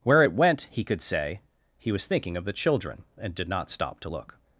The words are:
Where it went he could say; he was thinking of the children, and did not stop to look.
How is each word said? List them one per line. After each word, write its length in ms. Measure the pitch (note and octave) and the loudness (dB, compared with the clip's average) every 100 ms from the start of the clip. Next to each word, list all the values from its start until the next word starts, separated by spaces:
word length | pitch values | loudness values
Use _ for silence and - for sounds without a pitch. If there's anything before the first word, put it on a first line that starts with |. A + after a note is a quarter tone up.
Where 200 | A#2+ D3+ | 6 6
it 120 | C3+ | 6
went 360 | F#2+ F3 D3+ - | 6 4 2 -4
he 140 | - | -6
could 160 | - G2+ | -2 -2
say; 400 | - E2+ D2 F#2+ _ _ _ _ | 0 -2 -2 -8 _ _ _ _
he 140 | A#2 | -4
was 160 | G2 - | -2 0
thinking 300 | F#3 F#2 F2 | -2 -2 -6
of 80 | |
the 80 | F#2 | -6
children, 500 | - E3 C3+ D#2 - - - | -2 0 0 -4 -12 -20 -12
and 180 | G#2 | -10
did 140 | E2+ F2 | -6 -4
not 220 | F#2 D2 | -4 -6
stop 300 | - D2+ - | -6 -6 -8
to 80 | D#2+ | -10
look. 320 | D#2 - _ _ | -10 -12 _ _